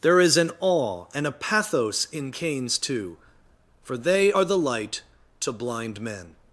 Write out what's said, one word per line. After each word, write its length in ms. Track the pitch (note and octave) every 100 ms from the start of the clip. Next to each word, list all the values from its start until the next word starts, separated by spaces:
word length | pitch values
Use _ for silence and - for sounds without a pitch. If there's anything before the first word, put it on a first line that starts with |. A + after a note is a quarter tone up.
There 180 | D#3 F3+
is 160 | F3
an 160 | D3+ E3 -
awe 460 | F#3 E3+ A#2 F2 F2+
and 140 | C#3 D3
a 40 |
pathos 720 | - - G#3+ G#3 D3 A2 -
in 260 | - D#3 C3+
canes, 460 | - E3+ C#3 B2 -
too, 400 | - B2 F#2+ E2 _ _ _ _ _ _
for 140 | - B2
they 360 | C3+ F#3+ G3
are 140 | G3
the 120 | F3+ F#3+
light 460 | C#3+ A2+ G#2+ - - _ _ _
to 100 | -
blind 480 | A2+ A#2+ A#2 A2+ G#2
men. 340 | A2+ G2+ E2+ D#2+ _